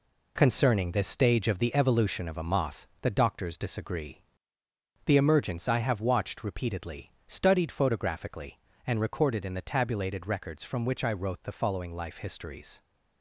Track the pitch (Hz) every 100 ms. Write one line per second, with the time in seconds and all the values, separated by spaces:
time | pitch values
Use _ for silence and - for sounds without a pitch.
0 | _ _ _ - 139 - 131 104 90 101
1 | 98 - 123 120 110 95 120 143 131 117
2 | 107 - 85 78 82 92 78 - - _
3 | 127 104 117 - 90 80 92 - 85 87
4 | 76 - _ _ _ _ _ _ _ _
5 | - 139 143 156 110 85 - 117 120 104
6 | 113 120 - - 104 - 123 92 - 73
7 | - _ - - 185 190 160 - 135 113
8 | 95 82 - - 71 - _ _ - 113
9 | 110 - 147 110 92 92 - 139 117 104
10 | 95 95 90 101 - 80 - 123 117 131
11 | 123 101 95 90 - - 110 95 87 85
12 | 85 - 98 - 82 69 - - _ _
13 | _ _